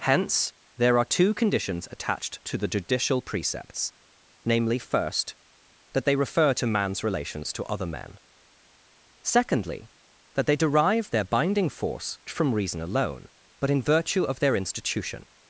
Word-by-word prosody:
Hence - - +3 0.3
there 120 0 +5
are 120 - +4
two 185 - +4
conditions 100 - 0
attached - - -4
to - - -3
the - - -2
judicial 125 +6 +1
precepts: 105 -8 -3 0.5
namely 115 +1 +2
first, - - -1 0.6
that - - 0
they 140 - +5
refer 140 0 +3
to 120 -4 0
man's 100 -1 0
relations 95 -9 -3
to - - -6
other 95 - -3
men; 80 -7 -9 1.0
secondly, 130 - +1 0.4
that - - 0
they 145 - +5
derive 160 +8 +3
their 110 -2 +2
binding 170 - +2
force - - -5
from 150 -7 +1
reason 95 -6 -2
alone, 80 - -2 0.3
but 140 0 +1
in 140 -1 +3
virtue 165 +7 +3
of 135 -1 -4
their 140 -2 +4
institution. 95 -2 -3
125 Hz, 145 wpm, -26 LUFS, 105-150 Hz, 1.0 s, there